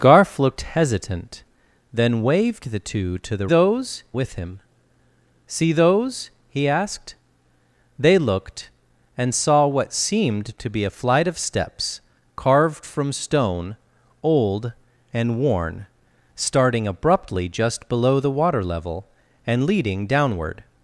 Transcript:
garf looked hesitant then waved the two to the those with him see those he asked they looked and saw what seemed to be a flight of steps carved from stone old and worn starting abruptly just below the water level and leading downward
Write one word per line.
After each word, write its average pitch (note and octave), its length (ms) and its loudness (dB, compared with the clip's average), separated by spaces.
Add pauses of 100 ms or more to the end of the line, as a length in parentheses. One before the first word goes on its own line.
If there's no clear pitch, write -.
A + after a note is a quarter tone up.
garf D#3+ 380 6
looked C3+ 240 -2
hesitant G#2 800 -4 (500)
then A#2 300 0
waved F#3 480 0
the G#2+ 80 -4
two F2+ 400 -4
to - 180 -8
the G2 100 -4
those G3 680 2
with B2+ 220 -4
him F#2 260 -10 (880)
see E3 240 0
those F#3+ 580 2 (180)
he C#3+ 200 -2
asked E3+ 480 -4 (840)
they D#3+ 180 6
looked A2 540 -2 (480)
and B2+ 160 -2
saw D3 320 4
what C#3 260 -2
seemed B2+ 640 -2
to - 140 -8
be G#2 140 -2
a G2 60 -2
flight C3 360 0
of F3 100 -4
steps - 640 -6 (360)
carved D3 500 2
from C#3+ 260 -6
stone G2+ 640 -2 (460)
old A#2+ 500 0 (400)
and A#2 240 0
worn G2 520 -2 (480)
starting B2 500 0
abruptly G2 600 0
just A2+ 400 -4
below B2 320 2
the C#3+ 100 0
water C#3+ 340 -2
level E2 440 -6 (400)
and B2 180 2
leading A2 400 -2
downward A2 560 -2 (220)